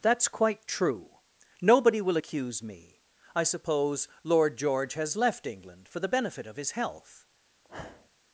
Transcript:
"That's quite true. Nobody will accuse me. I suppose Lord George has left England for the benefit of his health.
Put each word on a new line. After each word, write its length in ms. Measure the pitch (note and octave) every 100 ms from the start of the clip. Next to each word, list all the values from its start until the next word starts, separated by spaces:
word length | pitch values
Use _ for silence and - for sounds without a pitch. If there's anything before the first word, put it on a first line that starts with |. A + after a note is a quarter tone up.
"That's 260 | G#3+ A#3+ -
quite 380 | - A3 G#3
true. 540 | - - F3 G#2+ E2 _ _ _ _ _
Nobody 400 | F3+ C4 A#3 G#3
will 160 | F#3
accuse 480 | E3 - D3+ B2 A2+
me. 380 | A2+ F2+ - _ _ _ -
I 80 | E3+
suppose 640 | E3 E3+ - D3 C#3+ C#3+ - -
Lord 340 | D#3 E3 D3+ A#2+
George 360 | C#3+ C3 C3+
has 240 | D#3 D#3 F3
left 280 | A#3+ -
England 440 | C3+ G2 F#2 F2+ F#2+
for 100 | F3
the 100 | F#3
benefit 380 | B3+ A3 - A2+
of 100 | A2+
his 140 | C#3
health. 560 | A3+ A#3 D#2 - - _ _ _ _ _ - - - _ _ _